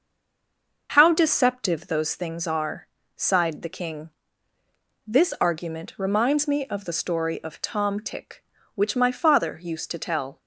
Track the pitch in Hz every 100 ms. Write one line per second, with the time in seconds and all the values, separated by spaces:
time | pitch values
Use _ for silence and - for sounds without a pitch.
0 | _ _ _ _ _ _ _ _ _ 285
1 | 330 339 320 - 254 - - 160 - 156
2 | 156 - 170 165 170 160 151 170 _ _
3 | _ - - 185 170 156 165 - 170 151
4 | 156 _ _ _ _ _ _ _ _ _
5 | - 233 349 - 175 160 170 160 165 -
6 | 196 196 247 294 294 285 277 202 196 165
7 | - 165 160 165 160 - - 214 202 202
8 | 208 - _ - _ _ _ - 202 247
9 | 247 247 320 277 160 160 175 160 - 160
10 | - 160 135 147